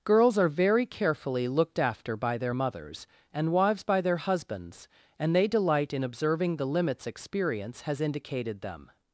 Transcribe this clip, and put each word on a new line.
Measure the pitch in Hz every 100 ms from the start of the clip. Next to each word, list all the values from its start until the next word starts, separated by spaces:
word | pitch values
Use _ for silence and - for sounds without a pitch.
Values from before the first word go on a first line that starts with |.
Girls | - 214 240 208
are | 175
very | 147 190 226
carefully | 247 - 185 151 143 127 123
looked | 139 165 -
after | 131 113 - 107
by | 120 120
their | 123
mothers, | 123 131 87 76 76 - _ _
and | - 160
wives | 175 196 208
by | - 190
their | 180 175
husbands; | 196 185 - 98 87 - - _ _ _
and | 156 175
they | 202
delight | 220 180 151 147
in | 139
observing | 131 123 156 160 175 160
the | 135
limits | 165 170 123 120
experience | - - 202 175 110 101 -
has | - 139
indicated | 151 143 - 131 113 101
them. | 101 82 71 _ _